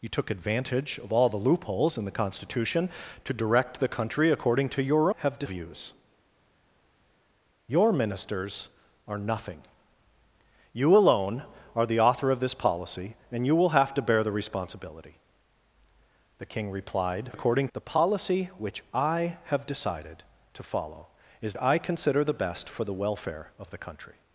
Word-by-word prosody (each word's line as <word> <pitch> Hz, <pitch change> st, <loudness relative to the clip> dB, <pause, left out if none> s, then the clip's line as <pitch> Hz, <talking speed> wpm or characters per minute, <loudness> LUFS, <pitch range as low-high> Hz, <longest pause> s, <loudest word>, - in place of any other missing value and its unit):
You 115 Hz, -, -9 dB
took -, -, -2 dB
advantage 125 Hz, -, -2 dB
of -, -, -7 dB
all 125 Hz, +2 st, +6 dB
the 105 Hz, -, -4 dB
loopholes 165 Hz, -, +1 dB
in 110 Hz, -, -3 dB
the 100 Hz, -, -6 dB
Constitution 115 Hz, -, -1 dB, 0.3 s
to 130 Hz, -, -3 dB
direct 120 Hz, +2 st, +1 dB
the 130 Hz, -, +2 dB
country 125 Hz, +8 st, +1 dB
according 135 Hz, -1 st, +2 dB
to 135 Hz, -, -1 dB
your 155 Hz, +6 st, +4 dB
have 140 Hz, 0 st, -2 dB
views. 90 Hz, -9 st, -8 dB, 1.7 s
Your 180 Hz, -, +5 dB
Ministers 100 Hz, -, -3 dB, 0.4 s
are 105 Hz, 0 st, -5 dB
nothing. 110 Hz, +2 st, -5 dB, 1.1 s
You 145 Hz, -, +7 dB
alone 115 Hz, -, +5 dB, 0.3 s
are 115 Hz, 0 st, +3 dB
the 115 Hz, -1 st, +1 dB
author 125 Hz, +4 st, +5 dB
of 130 Hz, -, +1 dB
this 130 Hz, 0 st, -1 dB
policy 90 Hz, -1 st, -3 dB
and 120 Hz, +1 st, -2 dB
you 150 Hz, +4 st, +5 dB
will 175 Hz, +1 st, +5 dB
have 135 Hz, -2 st, +5 dB
to 140 Hz, -, +1 dB
bear 110 Hz, -4 st, +3 dB
the 110 Hz, -, -2 dB
responsibility." 100 Hz, -3 st, -7 dB, 1.2 s
The -, -, -12 dB
King 105 Hz, -3 st, -6 dB
replied 95 Hz, +4 st, -4 dB
according, 130 Hz, +2 st, +1 dB
"The -, -, -10 dB
policy 185 Hz, +2 st, +1 dB
which -, -, -7 dB
I 170 Hz, +2 st, 0 dB
have 140 Hz, -1 st, -2 dB
decided 140 Hz, -, -6 dB, 0.3 s
to -, -, -13 dB
follow -, -, -6 dB, 0.3 s
is 105 Hz, -2 st, -5 dB
I 130 Hz, +4 st, +4 dB
consider 160 Hz, -5 st, +1 dB
the 150 Hz, 0 st, -2 dB
best 85 Hz, -1 st, -4 dB
for 115 Hz, -, -4 dB
the 100 Hz, -3 st, -6 dB
welfare 105 Hz, +1 st, -5 dB
of -, -, -16 dB
the -, -, -14 dB
country." -, -, -14 dB
125 Hz, 155 wpm, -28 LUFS, 105-145 Hz, 1.7 s, You